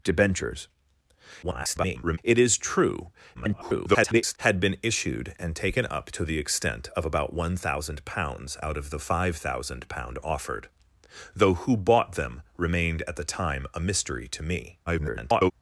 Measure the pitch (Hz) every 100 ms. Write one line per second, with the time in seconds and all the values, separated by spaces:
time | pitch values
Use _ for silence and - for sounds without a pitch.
0 | - 92 101 92 58 - - _ _ _
1 | _ _ - - 90 - - - 92 58
2 | 82 82 - 117 123 - - - 117 -
3 | - _ - - - - - - - 101
4 | 110 113 - - 117 98 98 95 117 113
5 | - 58 - - 87 80 98 107 117 73
6 | - - 80 78 73 - 85 55 - -
7 | 78 80 71 82 82 90 82 71 76 76
8 | - - 76 50 64 - 78 73 73 82
9 | - 87 90 82 71 62 60 60 - -
10 | 62 - 78 76 - 55 - _ _ _
11 | _ - - - 101 87 - 113 95 117
12 | - - 65 60 - - 85 87 85 80
13 | - 78 87 - 87 67 69 85 90 92
14 | - 64 60 - 78 87 - - 85 82
15 | 76 55 58 117 92 _